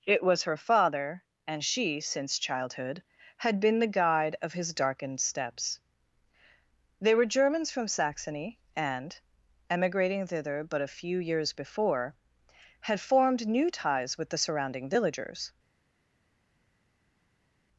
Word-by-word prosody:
It 205 - +5
was 180 -2 +5
her 160 -3 -2
father; 165 -5 +3 0.2
and 155 -1 -5
she, 150 - +1
since 140 -3 -1
childhood, 130 +5 -4 0.3
had 230 -4 +1
been 215 +2 +5
the 230 -2 +2
guide 160 -5 +3
of 170 -1 -5
his 175 -1 -3
darkened 135 -2 -2
steps. - - -1 1.2
They 220 +2 +5
were 240 +2 +5
Germans 280 +7 +3
from 250 -6 -3
Saxony, 155 +4 -3 0.2
and, 140 0 -4 0.5
emigrating 185 +2 +1
thither 150 -4 -4
but 155 -2 -3
a 140 0 -6
few 180 +1 -3
years 160 -4 -1
before, 145 -3 -2 0.6
had 215 -2 -1
formed 260 -1 +4
new 250 +10 +3
ties 140 - -1
with 160 - -7
the 165 -3 0
surrounding 135 -4 -1
villagers. - - -1
170 Hz, 125 wpm, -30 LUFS, 145-215 Hz, 1.2 s, It